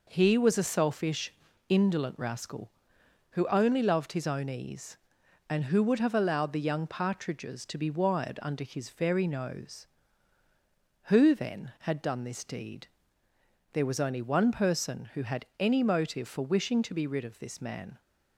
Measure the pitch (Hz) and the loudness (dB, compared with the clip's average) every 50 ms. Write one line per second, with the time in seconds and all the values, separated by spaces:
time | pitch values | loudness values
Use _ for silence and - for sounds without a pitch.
0 | _ _ - 180 185 196 220 240 240 226 185 202 175 - - 175 156 151 147 - | _ _ 2 4 6 6 6 6 4 4 4 4 -2 0 2 2 2 2 2 -2
1 | - 160 151 - - - _ _ _ _ _ _ _ _ 190 190 202 196 175 156 | -2 -2 -2 -2 -6 -10 _ _ _ _ _ _ _ _ 4 6 6 4 4 2
2 | 135 127 - - 120 117 117 117 - - - 113 110 - _ _ _ _ _ _ | -2 -2 -4 -6 -6 -6 -4 -6 -8 -10 -10 -12 -12 -14 _ _ _ _ _ _
3 | _ _ _ _ _ _ _ 175 175 - 196 196 214 233 254 269 240 202 170 165 | _ _ _ _ _ _ _ -2 0 2 4 4 4 4 4 4 4 4 2 2
4 | 143 - - 175 151 160 139 139 139 135 131 123 131 135 139 135 - - - _ | 0 -2 -6 -4 -2 -2 -2 -2 -4 -4 -6 -8 -8 -10 -10 -12 -14 -18 -18 _
5 | _ _ _ _ _ _ _ _ _ - 156 151 147 127 170 208 214 220 254 233 | _ _ _ _ _ _ _ _ _ -2 -2 -2 0 2 2 4 4 4 2 2
6 | 226 240 220 220 196 180 160 147 151 147 147 156 147 151 147 156 160 156 - - | 0 0 2 2 2 2 2 0 0 0 -2 -2 -2 0 0 -2 -4 -6 -4 -2
7 | 180 185 196 - - - 160 - - 131 127 123 - - - 147 151 156 147 165 | -2 -2 -2 -4 -6 -8 -6 -6 -8 -12 -12 -12 -12 -12 -6 -4 -4 -4 0 0
8 | 185 190 190 165 123 120 - - - 151 147 135 143 - - 147 120 - - - | 2 2 2 0 -2 -4 -8 -8 -6 -6 -6 -6 -8 -8 -8 -10 -10 -10 -4 -2
9 | 170 170 180 185 185 170 147 131 127 120 - - - - - - - _ _ _ | 0 0 2 2 0 0 -2 -4 -6 -6 -8 -10 -12 -14 -16 -20 -20 _ _ _
10 | _ _ _ _ _ _ _ _ _ _ _ _ _ _ _ _ _ _ _ _ | _ _ _ _ _ _ _ _ _ _ _ _ _ _ _ _ _ _ _ _
11 | _ - 196 226 277 311 294 - - 120 98 98 - 131 - _ - 170 160 147 | _ 4 6 8 8 6 6 4 -2 -6 -6 -10 -12 -12 -14 _ -4 -4 -4 -2
12 | - 147 127 123 123 123 120 - - - 135 120 113 107 110 127 - _ _ _ | -4 -4 -4 -4 -6 -8 -10 -10 -10 -10 -10 -10 -8 -10 -12 -14 -18 _ _ _
13 | _ _ _ _ _ _ _ _ _ _ _ _ _ _ - 156 143 131 131 139 | _ _ _ _ _ _ _ _ _ _ _ _ _ _ -2 -2 0 0 0 0
14 | 143 135 127 127 117 120 139 170 208 240 226 - 208 185 170 - - - 123 - | -2 -2 -2 -4 -2 2 2 4 4 4 2 4 2 2 2 0 -2 -6 -8 -10
15 | - 113 - 151 131 110 135 123 - _ _ - 185 220 254 269 254 220 185 165 | -12 -8 -6 -6 -4 -4 -4 -6 -6 _ _ -2 0 2 2 2 4 2 2 2
16 | 160 - - 131 127 - - - 135 135 180 196 - - 247 233 226 - 185 165 | 0 -2 -4 -8 -8 -6 -6 -6 -2 0 0 0 0 2 0 0 0 0 -2 -4
17 | 151 139 139 139 120 117 113 - - 120 - - 127 113 117 113 95 - 127 - | -2 -2 -4 -4 -6 -6 -12 -12 -14 -14 -10 -10 -8 -8 -8 -8 -10 -14 -16 -20
18 | _ _ _ _ _ _ _ | _ _ _ _ _ _ _